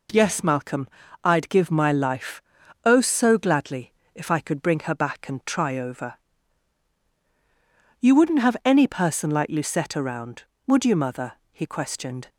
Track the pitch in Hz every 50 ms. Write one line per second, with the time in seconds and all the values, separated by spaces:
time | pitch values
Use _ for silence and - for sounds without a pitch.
0 | _ - - 214 214 185 - - - 170 147 143 - - - 139 131 - _ -
1 | - - - _ - 180 170 165 151 _ - 190 175 - 165 156 151 147 147 143
2 | 139 131 131 127 - - - - _ _ _ _ _ - - _ _ 226 240 262
3 | 240 - - - 254 226 226 208 - 185 156 143 - - 143 127 117 _ _ _
4 | _ _ _ - 160 - 170 156 - - 160 143 - 175 165 151 - - 156 _
5 | 151 135 - - - - 139 123 _ - - 180 165 139 131 131 127 123 123 -
6 | 127 120 - _ _ _ _ _ _ _ _ _ _ _ _ _ _ _ _ _
7 | _ _ _ _ _ _ _ _ _ _ _ _ _ _ _ _ _ _ _ _
8 | - 247 269 285 339 339 330 285 220 254 233 - _ 254 269 285 277 - - -
9 | 180 165 - - - 151 151 151 147 - 156 151 139 - - 175 - - - 156
10 | 135 131 120 120 117 120 117 - _ _ _ _ _ - 262 277 269 247 208 165
11 | 139 127 123 - 127 120 - _ _ _ _ _ 165 - - - 151 - - -
12 | - 135 127 127 120 - _